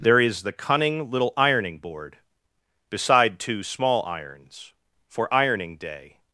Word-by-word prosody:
There 115 +2 +7
is 115 -7 +1
the - - -6
cunning 150 -1 -1
little 125 -1 -1
ironing 130 - +2
board, 75 -2 -14 0.7
beside 90 - +3
two 110 +1 -6
small 130 +4 -1
irons, 70 -5 -13 0.4
for - - -4
"Ironing 110 -11 +1
Day." - - -14
115 Hz, 135 wpm, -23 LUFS, 85-130 Hz, 0.7 s, There